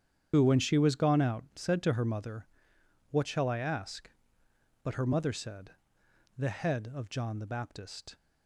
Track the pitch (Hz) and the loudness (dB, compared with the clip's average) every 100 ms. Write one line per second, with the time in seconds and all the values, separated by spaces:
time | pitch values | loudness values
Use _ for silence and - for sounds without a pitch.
0 | _ _ _ 151 131 131 - 151 147 131 | _ _ _ 4 6 6 4 4 4 4
1 | 151 147 131 113 - - - 180 175 120 | 4 4 2 -2 -10 -8 -2 0 0 0
2 | 117 107 110 110 - _ _ _ _ _ | -2 -4 -8 -12 -16 _ _ _ _ _
3 | _ 147 143 - 127 117 139 139 98 - | _ -2 0 -2 0 -2 -2 -4 -8 -14
4 | - _ _ _ _ _ _ _ 135 123 | -18 _ _ _ _ _ _ _ -6 -2
5 | 127 147 151 113 117 101 92 - _ _ | 0 0 0 -6 -10 -14 -18 -20 _ _
6 | _ _ _ - 131 - 170 127 110 139 | _ _ _ -6 -6 -2 -2 -2 -4 -10
7 | 113 131 117 107 104 120 117 - 95 - | -8 -6 -4 -6 -6 -8 -8 -12 -14 -16
8 | - - _ _ | -16 -20 _ _